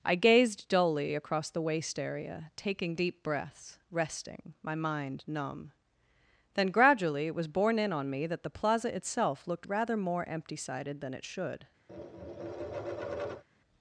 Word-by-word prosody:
I 175 - +4
gazed 230 +2 +7
dully 165 -7 +3
across 155 +1 -2
the 170 - -3
waste 160 -1 -2
area, 150 +2 -7
taking 195 -4 -3
deep 175 0 -1
breaths, 150 -2 -5
resting, 165 +1 -4
my 155 - -4
mind 150 -4 -3
numb. 140 - -6 0.8
Then 195 -1 +4
gradually 185 - +6
it 160 - -5
was 170 -1 -2
borne 205 +8 +3
in 210 -2 +1
on 140 -2 -2
me 135 +4 -2
that 170 -1 -5
the 160 - -5
Plaza 225 +8 +1
itself 185 - -1
looked 170 -1 -5
rather 225 +3 0
more 175 -3 -1
empty 160 -1 -7
sided 145 -1 -7
than 135 -2 -7
it 130 - -10
should. - - -7
165 Hz, 150 wpm, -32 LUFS, 150-195 Hz, 0.8 s, gazed